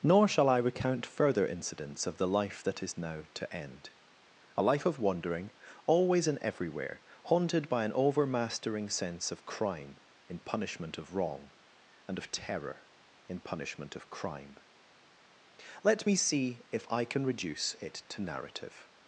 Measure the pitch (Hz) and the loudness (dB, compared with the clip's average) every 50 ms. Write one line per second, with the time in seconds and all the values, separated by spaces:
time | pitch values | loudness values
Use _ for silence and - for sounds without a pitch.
0 | - 147 180 202 214 196 - - 143 135 127 123 120 123 - - - 131 131 120 | 8 8 8 10 8 8 6 6 6 8 6 6 4 2 0 2 0 0 0 0
1 | - - - - 151 143 123 107 92 - 90 87 - - - - 76 71 71 - | -4 -8 0 2 4 4 6 4 2 2 0 -4 -6 -8 -8 -8 -8 -8 -6 -4
2 | - 92 80 - 95 90 95 104 104 98 - - - 101 95 - 95 95 - 90 | -6 -6 -2 0 0 2 2 2 2 0 -6 -4 -4 -4 -2 -2 -6 -8 -6 -6
3 | 85 82 80 78 78 - - - - - - 87 73 69 65 65 - - - - | -6 -6 -6 -8 -10 -12 -10 -10 -10 -8 -8 -10 -10 -10 -12 -16 -18 -20 -20 -20
4 | _ - - - - - - - - - - - 95 113 143 147 - 185 156 135 | _ -20 -20 -20 -20 -20 -20 -20 -20 -8 -2 0 2 2 2 2 0 -2 0 2
5 | 110 98 92 87 80 90 85 85 95 107 - - - - - - - - 160 175 | 0 0 0 0 -2 -2 -2 -2 -4 -8 -14 -18 -20 -20 -20 -6 2 4 4 4
6 | 185 180 180 175 156 156 139 - - 107 - - 90 82 73 76 65 67 - - | 6 4 4 4 4 2 0 0 -2 -4 -2 -2 -6 -4 -4 -6 -6 -6 -8 -12
7 | - - - - - - 160 175 175 165 - 165 143 - 127 120 110 107 - 127 | -16 -20 -20 -16 0 2 2 4 4 2 2 0 2 2 0 2 2 2 2 4
8 | 135 143 135 147 143 135 127 120 117 113 - - - 117 107 107 104 104 - - | 4 4 4 4 2 2 2 0 0 -2 -4 -4 -4 -4 -2 -2 -4 -4 -2 -2
9 | 101 87 87 87 - - 104 - - - - - 110 101 90 78 71 71 69 - | -2 -4 -4 -6 -6 -6 -6 -8 -10 -12 -4 -2 -2 -2 -2 -4 -10 -14 -16 -20
10 | - - - - - - 87 82 - - - 110 101 - - - 85 80 - - | -20 -20 -20 -20 -12 -12 -12 -10 -6 -4 -4 -4 -4 -6 -6 -8 -8 -8 -8 -10
11 | 78 78 85 98 90 80 71 69 71 69 - - - - - - - - - - | -10 -6 -2 -2 -2 -2 -4 -8 -12 -18 -20 -20 -20 -20 -20 -20 -20 -20 -20 -18
12 | - - 95 85 - - - - - - 104 82 71 67 67 - - - - - | -10 -8 -6 -6 -6 -8 -8 -8 -6 -6 -6 -6 -6 -8 -10 -12 -16 -20 -20 -20
13 | - - - - _ - 90 90 - - 92 82 71 - - - 73 71 - - | -20 -20 -20 -20 _ -10 -10 -10 -6 -6 -6 -6 -6 -8 -8 -10 -12 -10 -12 -14
14 | - - - - - 92 76 69 69 71 67 - - - _ - - - - - | -12 -12 -10 -8 -8 -8 -8 -8 -14 -16 -20 -20 -20 -20 _ -20 -20 -20 -20 -20
15 | - - - - - - - - - - - - - - - - - 202 220 214 | -20 -20 -20 -20 -20 -20 -20 -20 -20 -20 -20 -20 -20 -18 -18 2 4 4 4 4
16 | - 208 196 175 - - 156 143 131 127 120 117 - - - 113 - - 113 120 | 4 2 2 4 2 2 2 2 0 0 -4 -6 -10 -6 -6 -6 -2 -2 -2 -2
17 | 120 120 - 139 139 131 123 107 92 82 71 - - - - - - - - - | -2 0 -2 0 0 0 0 0 -4 -6 -4 -4 -4 -6 -6 -6 -10 -10 -10 -10
18 | - - - - 98 87 71 65 65 76 - - - - - - - - - - | -12 -12 -8 -6 -6 -4 -4 -6 -8 -8 -10 -12 -12 -12 -14 -16 -20 -20 -20 -20
19 | - | -20